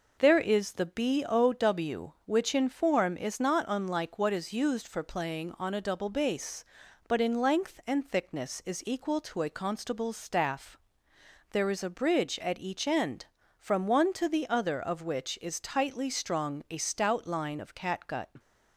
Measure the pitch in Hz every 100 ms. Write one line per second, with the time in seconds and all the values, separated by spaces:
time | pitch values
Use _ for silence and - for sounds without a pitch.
0 | _ _ 277 330 - 208 196 - 175 -
1 | 240 277 - 226 247 247 220 180 160 101
2 | 82 _ - 220 233 269 262 - 330 285
3 | 185 180 214 - 262 320 - 202 190 175
4 | 165 - 208 196 165 220 294 240 - 175
5 | 156 185 165 160 165 - 185 202 196 185
6 | 202 233 294 156 - - - - - -
7 | _ 233 233 233 254 320 392 - - 277
8 | 277 190 - 151 127 - - 180 - 254
9 | - 302 - 185 151 - 190 214 - 220
10 | 226 220 - 185 147 135 - - _ _
11 | _ _ - - _ 208 196 190 185 180
12 | 285 339 175 - 180 180 190 190 277 320
13 | 180 117 - _ _ _ - 190 190 254
14 | 349 370 339 311 294 240 185 139 - 160
15 | 165 139 - - 170 - - 269 277 269
16 | 269 - - 165 147 143 - 156 - -
17 | 208 233 - 170 151 147 101 - 185 175
18 | - 135 - - _ _ _